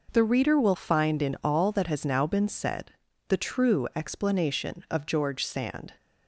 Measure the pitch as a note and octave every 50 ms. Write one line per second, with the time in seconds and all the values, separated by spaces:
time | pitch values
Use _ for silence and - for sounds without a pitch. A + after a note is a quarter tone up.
0 | _ - - A#3 A3+ G#3+ A#3+ B3+ C4 D4 D4+ D4+ B3 G3+ F#3 - - - E3 D#3
1 | D#3 D#3 D#3 D3 D3 C#3 C#3 - - D3+ D3 D#3 F3+ G#3 G#3+ G3+ F3+ E3 G3 F#3
2 | - C#3+ C3 C3 C#3+ E3+ - G3+ G#3 G#3 - - - C3 - - - - _ _
3 | _ _ _ _ _ _ G3 F3+ - - - - B3+ B3+ G#3+ C#3+ B2 - _ D#3
4 | D3+ - - _ G#3 G3+ G3 F#3+ E3 D3 C#3 - - - - - - _ - D#3
5 | D3 - - D3+ D3 C#3 C3+ B2+ - - - C#3 B2 G2+ F#2 - - - - _
6 | _ _ _ _ _